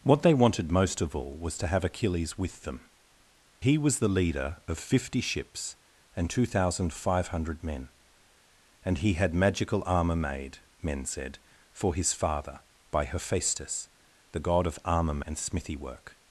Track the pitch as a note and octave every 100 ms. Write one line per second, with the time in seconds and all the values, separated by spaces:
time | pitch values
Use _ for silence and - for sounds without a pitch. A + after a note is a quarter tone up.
0 | C3 D3+ F3 C#3+ A#2+ A2+ E2 F2+ F#2+ -
1 | D#2+ D2 B1+ D2 E2+ - F2+ F#2+ F2 -
2 | G#2+ F2 E2 - F#2 - - B1+ - _
3 | _ _ _ _ _ _ B2+ D3+ D3 -
4 | G#2+ F#2+ F2 C#2 C2+ E2 - E2 - B2+
5 | - B2+ - - - - - - _ _
6 | _ - E2+ - A#2+ G2 F#2 E2+ F2+ -
7 | G2+ F2+ F2 F2 D#2+ D2+ D#2+ C#2+ C2 _
8 | _ _ _ _ _ _ _ _ F#2+ F2+
9 | G#2 E2 F#2+ F2 G2 F#2+ G#2 G#2 F2+ F2+
10 | E2 E2 D2 C#2 C2+ - _ _ E2 C#2
11 | C2+ - C2+ C#2 _ _ _ - G2 E2
12 | F2+ - E2+ D2+ C#2 C#2+ _ _ _ D#2
13 | D2+ F2+ - F#2+ - - - - - _
14 | _ _ _ E2 F2 F2 F2 - F2 E2+
15 | E2 C#2+ C#2+ D2+ - F2 - C#2+ C2+ B1+
16 | - - _